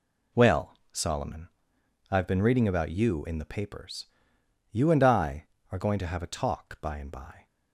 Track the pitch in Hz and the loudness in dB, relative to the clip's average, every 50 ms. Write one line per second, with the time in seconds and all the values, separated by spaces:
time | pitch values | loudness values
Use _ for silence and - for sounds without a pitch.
0 | _ _ _ _ _ _ _ 117 120 113 85 69 - - _ _ _ _ _ - | _ _ _ _ _ _ _ 6 6 6 6 2 0 -6 _ _ _ _ _ -6
1 | - 87 76 71 71 - - 80 85 - _ _ _ _ _ _ _ _ _ _ | -4 -4 -4 -4 -6 -8 -12 -14 -16 -18 _ _ _ _ _ _ _ _ _ _
2 | _ _ 98 95 90 - 98 92 101 117 131 127 117 101 90 87 80 80 82 95 | _ _ -2 0 0 0 0 2 2 2 4 4 2 2 0 -2 -2 -2 -2 0
3 | 113 117 90 73 - 82 82 78 76 _ - 104 104 - - 67 - - - - | 0 0 0 -2 -4 -6 -8 -8 -8 _ -8 -10 -10 -10 -12 -18 -16 -16 -16 -16
4 | - _ _ _ _ _ _ _ _ _ _ _ _ _ - 104 139 165 165 139 | -16 _ _ _ _ _ _ _ _ _ _ _ _ _ -4 0 2 2 4 6
5 | 131 127 120 101 80 71 67 76 - _ _ _ _ _ - 92 101 104 104 98 | 6 6 6 6 2 -2 -4 -8 -14 _ _ _ _ _ -8 -4 -2 0 0 0
6 | 92 80 92 82 85 - - - - 123 85 - _ _ - _ - 78 76 73 | -2 -4 -6 -6 -8 -8 -8 -4 -4 -4 -4 -4 _ _ -16 _ -8 -8 -8 -8
7 | 71 71 - - - - - - _ _ _ _ _ _ | -10 -12 -14 -14 -16 -16 -20 -20 _ _ _ _ _ _